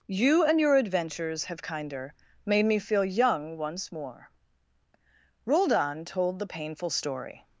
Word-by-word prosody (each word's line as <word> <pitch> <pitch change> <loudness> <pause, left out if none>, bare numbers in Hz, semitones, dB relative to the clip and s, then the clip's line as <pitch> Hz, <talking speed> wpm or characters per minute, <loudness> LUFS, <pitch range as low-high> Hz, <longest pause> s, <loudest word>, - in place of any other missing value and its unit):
You 270 - +4
and 315 +1 +4
your 295 -2 +5
adventures 165 - -1
have 175 -1 -9
kinder 145 -4 -7 0.3
made 210 0 +4
me 215 -1 +3
feel 205 -1 +1
young 190 -7 +1
once 155 +5 -6
more." 145 -7 -11 1.1
Roldan 195 - +2
told 185 +1 -2
the 205 - -5
painful 155 +1 -7
story. 140 -3 -4
180 Hz, 135 wpm, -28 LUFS, 155-215 Hz, 1.1 s, your